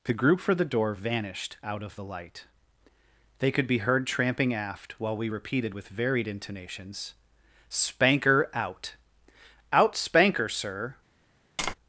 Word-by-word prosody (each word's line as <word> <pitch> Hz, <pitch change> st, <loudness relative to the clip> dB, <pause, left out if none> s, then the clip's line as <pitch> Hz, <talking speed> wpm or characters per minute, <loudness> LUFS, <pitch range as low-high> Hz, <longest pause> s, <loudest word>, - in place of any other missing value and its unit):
The 125 Hz, -, +1 dB
group 140 Hz, +11 st, +4 dB
for 195 Hz, +1 st, +2 dB
the 180 Hz, 0 st, +1 dB
door 110 Hz, -7 st, 0 dB
vanished 105 Hz, -1 st, -5 dB
out 105 Hz, 0 st, -7 dB
of 105 Hz, 0 st, -13 dB
the 100 Hz, -, -11 dB
light. 90 Hz, -3 st, -12 dB, 0.9 s
They 135 Hz, +1 st, +2 dB
could 140 Hz, -1 st, 0 dB
be 125 Hz, -1 st, +2 dB
heard 130 Hz, +4 st, +1 dB
tramping 125 Hz, 0 st, +1 dB
aft 100 Hz, -4 st, -7 dB
while 110 Hz, -1 st, -3 dB
we 115 Hz, +1 st, -3 dB
repeated 110 Hz, +1 st, -4 dB
with 100 Hz, -1 st, -12 dB
varied 120 Hz, +2 st, -1 dB
intonations: 100 Hz, -1 st, -10 dB, 0.5 s
"Spanker 135 Hz, -, +4 dB
out!"... -, -, -6 dB, 0.8 s
"Out -, -, +6 dB
spanker, -, -, +5 dB
sir!" -, -, -4 dB
110 Hz, 135 wpm, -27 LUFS, 100-130 Hz, 0.9 s, Out